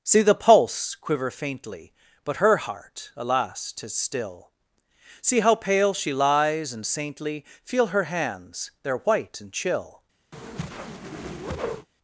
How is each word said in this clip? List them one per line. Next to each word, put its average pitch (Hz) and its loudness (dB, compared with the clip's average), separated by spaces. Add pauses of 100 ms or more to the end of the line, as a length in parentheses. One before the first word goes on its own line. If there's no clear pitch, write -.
See, - 6
the 202 6
pulse - 6
quiver 131 -4
faintly, 110 -10 (300)
But 143 -4
her 208 6
heart, - -10
alas! 123 -2
'tis - -12
still; 101 -6 (720)
See 247 2
how 220 6
pale 196 2
she 147 -4
lies 147 2
and 110 -10
saintly, 151 -6 (200)
Feel 247 2
her 185 0
hands, 123 -6 (120)
they're 131 -2
white 185 -2
and 101 -16
chill. 127 -4 (2000)